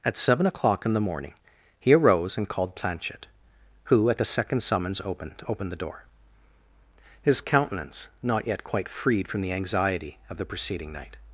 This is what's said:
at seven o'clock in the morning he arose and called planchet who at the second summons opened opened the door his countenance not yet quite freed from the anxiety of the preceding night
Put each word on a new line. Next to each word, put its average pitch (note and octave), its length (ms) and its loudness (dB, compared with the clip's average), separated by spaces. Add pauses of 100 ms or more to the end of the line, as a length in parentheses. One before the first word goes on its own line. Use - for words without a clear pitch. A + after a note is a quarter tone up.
at A2+ 140 0
seven C3 300 4
o'clock - 360 0
in A2+ 100 0
the G#2+ 140 2
morning D2+ 260 -6 (440)
he B2+ 160 4
arose G2 420 6
and G#2 140 -4
called F#2 240 -2
planchet - 540 -6 (560)
who A2+ 260 4
at A#2 80 0
the - 80 0
second B2 360 -2
summons F#2 400 0
opened - 440 -10
opened G2 280 -6
the F2 100 -8
door - 220 -12 (1160)
his C#3 200 4
countenance G#2 640 -2 (160)
not A2+ 240 -2
yet G2+ 160 -4
quite G2 240 -4
freed G#2 400 -2
from G2+ 140 -4
the F#2 100 -4
anxiety F#2 680 -2 (120)
of - 80 -10
the F#2+ 80 -6
preceding D#2 480 -6
night - 240 -16 (160)